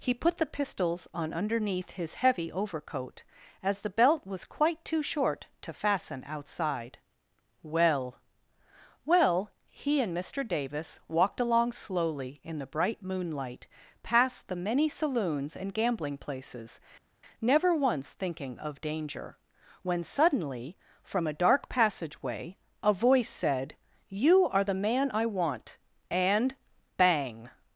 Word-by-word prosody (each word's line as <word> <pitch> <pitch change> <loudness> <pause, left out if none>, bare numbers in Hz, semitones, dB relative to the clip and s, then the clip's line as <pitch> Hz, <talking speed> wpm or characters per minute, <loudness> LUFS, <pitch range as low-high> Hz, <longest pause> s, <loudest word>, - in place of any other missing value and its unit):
He 250 - +1
put 340 +7 +1
the 320 - +2
pistols 185 - -2
on 160 -2 -3
underneath 205 0 -1
his 170 -4 -6
heavy 220 -11 +2
overcoat, 160 -9 -5 0.4
as 195 +1 -1
the 210 - -3
belt 250 - +5
was 190 -1 -7
quite 320 +1 0
too 320 -1 -1
short 285 -1 0 0.2
to - - -7
fasten 195 -10 -1
outside. 145 -3 -4 0.6
Well 155 -5 +2 0.9
Well, 215 - +4 0.2
he 290 0 0
and 220 -8 -1
Mister 180 - -3
Davis 150 - -4
walked 170 +8 +2
along 235 0 +3
slowly 160 - -3
in 165 -1 -7
the 140 - -5
bright 180 - -1
moonlight 165 -9 -5 0.3
past 250 +2 +3
the 185 - -4
many 230 +13 +1
saloons 190 - -1
and 195 +1 -5
gambling 220 -10 0
places, 130 -5 -9 0.6
never 300 +10 +5
once 250 - 0
thinking 155 -9 -6
of 150 -2 -7
danger, 155 -1 -6 0.4
when 175 -1 -1
suddenly 170 - +1 0.2
from 180 -4 -2
a 150 +1 -4
dark 180 +10 +5
passageway 170 - -1 0.3
a 210 0 +5
voice 245 +4 +4
said, 135 -2 -1 0.3
"You 320 - +6
are 195 +1 +2
the 195 - 0
man 230 +8 +1
I 220 0 +1
want," 180 -8 -3 0.3
and 205 +8 +3 0.4
bang! 135 -10 +3
185 Hz, 130 wpm, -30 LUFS, 155-240 Hz, 0.9 s, You